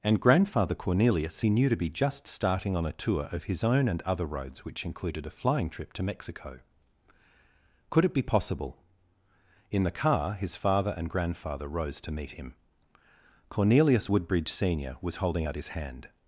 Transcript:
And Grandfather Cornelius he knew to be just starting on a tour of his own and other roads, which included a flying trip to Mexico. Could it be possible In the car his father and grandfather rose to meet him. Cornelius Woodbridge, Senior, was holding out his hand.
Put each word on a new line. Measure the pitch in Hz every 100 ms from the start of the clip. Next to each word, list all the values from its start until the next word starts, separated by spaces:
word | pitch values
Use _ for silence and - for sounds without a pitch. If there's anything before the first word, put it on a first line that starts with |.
And | 107 110
Grandfather | 123 151 196 120 98
Cornelius | 87 - 90 120 90 78 -
he | 110
knew | 107 135
to |
be | 98 85
just | 78 139 - -
starting | - 95 92 101 90
on | 82
a |
tour | - 113 85 73
of | 85
his | - 87
own | 110 131 127
and | 87
other | - 90
roads, | 80 71 67 -
which | - -
included | 85 - 87 80 69
a |
flying | - 123 147 80
trip | - 76
to | -
Mexico. | 92 - - - 69 65 _ _ _ _ _ _ _ _ _ _ _ _ _
Could | 160
it | 175
be | 139
possible | - 104 - 80 69 - _ _ _ _ _ _ _ _ _
In | 101
the | 90
car | - 156 113 78
his | 98 92
father | - 101 98 98 82
and | 82
grandfather | 92 85 85 78 69 71
rose | 82 76 71
to | -
meet | 76 71
him. | - 65 - _ _ _ _ _ _ _ _ _
Cornelius | - 104 123 156 117 -
Woodbridge, | 101 87 90 78
Senior, | - 95 80 67 67
was | 90 -
holding | 92 82
out | 78 76
his | -
hand. | 82 73 64 - _